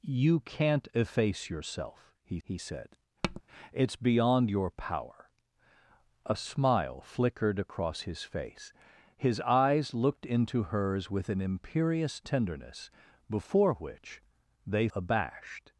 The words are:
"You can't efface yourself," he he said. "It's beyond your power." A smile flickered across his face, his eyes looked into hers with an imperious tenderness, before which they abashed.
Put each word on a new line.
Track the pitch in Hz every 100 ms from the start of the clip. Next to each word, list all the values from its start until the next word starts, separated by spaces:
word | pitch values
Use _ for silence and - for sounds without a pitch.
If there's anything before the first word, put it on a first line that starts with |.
"You | - 127 147 165
can't | - - 151 147 -
efface | 117 110 - 107 95 -
yourself," | 80 - - 73 - _ _
he | _ 87
he | - 90
said. | - 73 - _ _ _ - - _ - -
"It's | - 131 -
beyond | 120 117 117 127 117
your | 98 92
power." | - - 80 62 - - _ _ _ _ _ _ _ _ _
A | - 107
smile | - - 135 113 69 64
flickered | - - 123 - 107 98
across | 98 - 82 78
his | 87 82
face, | - 82 62 - - _ - - _ _
his | 131 107
eyes | 120 123 135 147 143
looked | 120 131 -
into | - 120 113 123 107
hers | 107 98 95 92
with | 95 92
an | 95
imperious | 95 95 - 156 160 165 151 -
tenderness, | - 135 101 73 62 - - _ - _ _
before | 107 - 196 202
which | 127 73 - - - _ _ _ _
they | - 104 110
abashed. | 101 90 113 76 - - - -